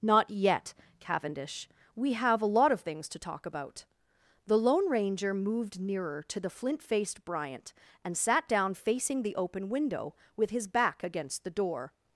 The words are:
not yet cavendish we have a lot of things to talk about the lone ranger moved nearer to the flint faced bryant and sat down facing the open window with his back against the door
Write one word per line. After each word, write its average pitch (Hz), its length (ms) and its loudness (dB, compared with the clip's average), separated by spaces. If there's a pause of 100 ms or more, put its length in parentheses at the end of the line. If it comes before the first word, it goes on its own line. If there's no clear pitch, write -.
not 214 280 6
yet 190 440 2 (260)
cavendish 147 680 -6 (260)
we 254 180 0
have 226 280 2
a 214 60 0
lot 233 240 6
of 208 100 0
things 156 280 -8
to 170 100 -12
talk - 260 -10
about 147 400 -8 (600)
the 214 100 4
lone 285 320 4
ranger 196 440 0
moved 202 460 -2
nearer 185 440 -4
to - 160 -8
the 185 100 -4
flint 269 320 -4
faced - 420 -2
bryant 147 500 -6 (300)
and 175 140 -4
sat 277 300 2
down 196 260 2
facing 254 480 0
the 208 140 -4
open 190 340 -4
window 254 460 -2 (200)
with 220 140 2
his 214 180 -4
back 214 360 0
against 165 400 -6
the 185 80 -6
door 165 420 -2 (220)